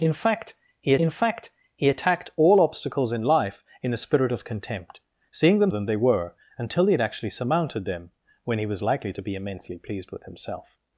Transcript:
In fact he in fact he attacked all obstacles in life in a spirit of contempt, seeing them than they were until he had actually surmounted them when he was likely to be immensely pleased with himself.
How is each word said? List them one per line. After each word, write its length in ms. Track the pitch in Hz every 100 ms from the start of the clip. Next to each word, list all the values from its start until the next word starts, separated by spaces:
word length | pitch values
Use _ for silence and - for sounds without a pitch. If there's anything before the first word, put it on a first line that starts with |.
In 120 | 160
fact 420 | 151 170 170 - - _ _
he 160 | - 135
in 120 | 165
fact 400 | - - - - _ _
he 160 | _ 139
attacked 400 | 135 185 175 - -
all 240 | 160 202
obstacles 500 | 160 - 139 - 123
in 100 | 117
life 440 | 113 156 101 - _ -
in 100 | 127
a 60 | 117
spirit 340 | - 143 127
of 140 | 120 -
contempt, 560 | 110 - 101 87 - _ _ _
seeing 260 | - 160 202
them 140 | 202
than 160 | 208 101
they 100 | 107
were 380 | 123 104 85 _ _ -
until 280 | 117 - 196
he 60 |
had 80 | 160
actually 300 | 110 - 107
surmounted 560 | - 123 165 165 113 98
them 240 | 87 87 _ _ _
when 140 | - 110
he 80 | 107
was 160 | 98
likely 320 | 107 143 101
to 80 | 95
be 140 | 98 98
immensely 420 | 98 92 - 87
pleased 340 | - 101 92
with 120 | -
himself. 520 | - 92 - 90 - _ _